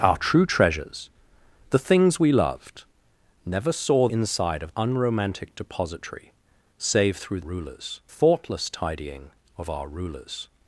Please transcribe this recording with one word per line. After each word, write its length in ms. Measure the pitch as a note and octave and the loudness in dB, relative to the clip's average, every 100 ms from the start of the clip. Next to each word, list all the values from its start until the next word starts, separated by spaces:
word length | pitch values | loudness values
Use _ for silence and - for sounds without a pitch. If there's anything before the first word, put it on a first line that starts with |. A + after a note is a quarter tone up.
Our 160 | F#2+ E2+ | 4 2
true 300 | - D#3+ F#3 | 2 4 4
treasures, 640 | - F#2 D#2 - - - _ _ _ _ _ _ | 4 2 2 -8 -14 -18 _ _ _ _ _ _
the 80 | C3+ | -2
things 420 | - F#3 F#3 E3 | 4 6 6 4
we 120 | D#3 | 4
loved, 540 | C3 D2 B1+ - - - _ _ _ _ _ | 4 2 -4 -16 -20 -20 _ _ _ _ _
never 260 | - F#2 D3 | -4 -2 -2
saw 360 | - - C3+ B2+ | -4 2 4 4
inside 500 | A2+ A2 - F2 D#2 | 2 -2 -2 -2 -2
of 100 | D#2+ | -6
unromantic 800 | - A2+ C3 B2 A2 G2+ G2 - | -4 -2 0 0 0 -2 -6 -12
depository 800 | - - - E2+ E2 - - - _ _ _ _ _ | -12 -10 -6 -6 -6 -12 -16 -18 _ _ _ _ _
save 400 | - G#2+ G2+ F#2 | 0 4 4 0
through 220 | - F#2+ | -6 -8
rulers 640 | E2 F2+ D2 - - - _ | -6 -8 -8 -12 -14 -14 _
thoughtless 640 | - D#3 E3+ - G2 - | 2 4 4 -2 -8 -8
tidying 600 | - E2 D#2 D2 C#2 C2+ _ _ - | -6 -6 -4 -10 -12 -18 _ _ -12
of 140 | E2 | -8
our 160 | D2 C#2+ | -8 -8
rulers. 600 | D#2 F2+ C#2 - - - _ | -8 -8 -8 -12 -14 -16 _